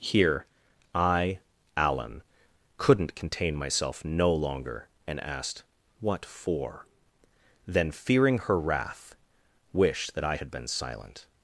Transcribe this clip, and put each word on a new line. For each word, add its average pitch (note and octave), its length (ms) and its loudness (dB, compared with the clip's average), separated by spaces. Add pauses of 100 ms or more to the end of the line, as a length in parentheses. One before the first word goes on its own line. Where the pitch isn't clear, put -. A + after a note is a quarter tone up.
Here E2 440 2 (480)
I, F2+ 420 2 (400)
Allan, C2 460 -2 (540)
couldn't G2+ 360 4
contain E2 420 -4
myself C#2 480 -4
no E2+ 300 4
longer C2+ 540 -4 (180)
and D2 140 -6
asked, - 440 -8 (360)
"What G2+ 260 -2
for?" - 640 -6 (800)
then, F2 240 2
fearing B2+ 480 2
her G2+ 180 2
wrath, D2+ 560 -4 (600)
wished F2 400 2
that D2 100 -4
I D2+ 120 0
had D2+ 180 -6
been B1 160 -10
silent. A1 600 -10 (160)